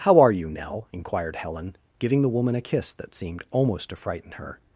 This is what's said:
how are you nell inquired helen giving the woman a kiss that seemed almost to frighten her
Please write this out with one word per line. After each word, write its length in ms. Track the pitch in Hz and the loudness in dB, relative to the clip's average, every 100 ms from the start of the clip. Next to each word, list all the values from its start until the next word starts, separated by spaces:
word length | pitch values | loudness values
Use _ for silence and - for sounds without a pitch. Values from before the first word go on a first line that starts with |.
how 160 | 196 175 | 8 8
are 140 | 127 | 8
you 180 | 95 80 | 4 -4
nell 380 | 78 - 92 - | -8 -8 -10 -10
inquired 420 | 92 85 92 82 - | -12 -6 -6 -6 -8
helen 400 | 82 80 90 - _ _ | -10 -8 -10 -14 _ _
giving 220 | 120 139 | 0 2
the 80 | 135 | 2
woman 260 | 117 123 120 | 0 0 -2
a 60 | |
kiss 340 | - 139 - | -2 -2 -2
that 220 | - - | -10 -10
seemed 280 | - 87 82 - | -8 -8 -10 -4
almost 380 | 131 135 90 - | 0 0 0 -8
to 80 | 90 | -10
frighten 360 | 101 87 - | -8 -8 -10
her 280 | - 73 - _ | -16 -14 -16 _